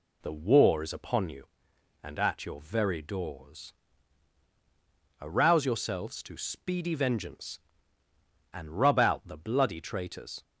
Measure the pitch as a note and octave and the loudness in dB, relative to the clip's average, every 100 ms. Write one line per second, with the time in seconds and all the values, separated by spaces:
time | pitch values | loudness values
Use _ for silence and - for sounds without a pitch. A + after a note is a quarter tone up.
0 | _ _ D#2 D#2 E2+ C#3+ A2 D#2 D#2 - | _ _ -8 -6 6 8 8 6 -4 -8
1 | - A#2 F2+ C2+ C2+ _ _ _ _ _ | -2 -2 -2 -8 -16 _ _ _ _ _
2 | D2 D2+ G2+ - - D2 D#2 A2+ G#2 E2 | -10 -2 -2 -2 -10 -10 -4 0 0 -2
3 | D#2 F#2+ E2 C#2 C2 - - _ _ _ | -4 -4 -4 -8 -16 -18 -18 _ _ _
4 | _ _ _ _ _ _ _ _ _ _ | _ _ _ _ _ _ _ _ _ _
5 | _ _ D2 F#2 D3+ E3+ C3 A#2 - F#2 | _ _ -4 2 4 4 2 -2 -2 -4
6 | G2 - - A2 - - - F3+ E3+ D3 | -4 -10 -12 -10 -8 -8 -4 -4 -2 0
7 | C3 A#2 F2+ - - - _ _ _ _ | 0 0 -4 -10 -14 -14 _ _ _ _
8 | _ _ _ _ _ F2+ D#2 E2 C#3 B2 | _ _ _ _ _ -10 -6 2 4 6
9 | A2+ D2 F2+ D#2+ A2 C3 B2+ E2 - G2+ | 4 2 -4 -10 -2 2 2 0 -6 -6
10 | F2+ - A#1+ - _ _ | -6 -8 -12 -16 _ _